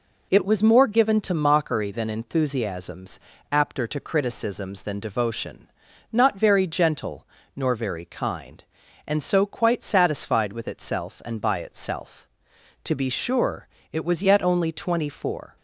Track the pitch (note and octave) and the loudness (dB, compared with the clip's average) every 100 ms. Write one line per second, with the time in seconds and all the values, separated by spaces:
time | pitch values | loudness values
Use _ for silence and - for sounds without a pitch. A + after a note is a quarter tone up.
0 | _ _ _ G3 F#3+ G#3 A3 A#3 C4 A3+ | _ _ _ 2 2 2 6 6 6 4
1 | A3 G#3+ - E3 D3 D3+ - A#2 G#2 G#2+ | 4 2 0 0 4 2 2 -2 -2 -2
2 | A2 A2 A2+ D#3+ D3+ C3+ G#2+ F2+ F#2 F2 | -2 -4 -2 0 0 0 -2 -4 -6 -10
3 | F#2 - - - _ D3 D3 - A#2 C#3+ | -12 -18 -20 -20 _ 0 0 -2 -4 -4
4 | - D#3 B2+ - G#2+ F#2+ F#2+ G2 - G2+ | -2 -2 -2 -4 -6 -4 -8 -6 -6 -6
5 | G#2 B2 A#2+ A2 D#2+ A1+ - _ _ - | -4 -2 -2 -2 -10 -12 -20 _ _ -20
6 | _ A3+ B3+ G3 G#3+ G3 F#3 - E3 D3+ | _ 2 2 4 4 4 2 2 2 2
7 | F#2 C#2 _ _ _ - C3 A2+ G#2+ E2+ | -6 -8 _ _ _ -4 -2 0 -2 -4
8 | F2 - A#2+ E2+ C2 D2 _ _ _ _ | -10 -6 -4 -4 -10 -20 _ _ _ _
9 | - D3+ - G3 G3+ - A#3 A#3+ - F#3+ | -4 -4 2 2 2 0 0 0 2 4
10 | F3 D3 - A#2+ G#2+ A2 G#2+ - - G2+ | 4 0 0 0 0 -4 -8 -10 -4 -4
11 | F2 - - A2+ A2 F#2 E2+ - - E2 | -4 -10 -8 -4 -2 -2 -6 -10 -6 -6
12 | - - _ _ _ _ _ _ - C#3 | -8 -20 _ _ _ _ _ _ -4 -2
13 | C3 - - B3+ C3 D#2+ - _ _ D#3+ | -2 -2 -2 0 0 -4 -14 _ _ -6
14 | D3+ E3+ F#3 G3 F3+ F3+ E3 - - E3+ | -2 0 4 4 4 2 0 -2 -4 -2
15 | D3+ - C3+ F2+ - _ | -2 -4 -6 -6 -10 _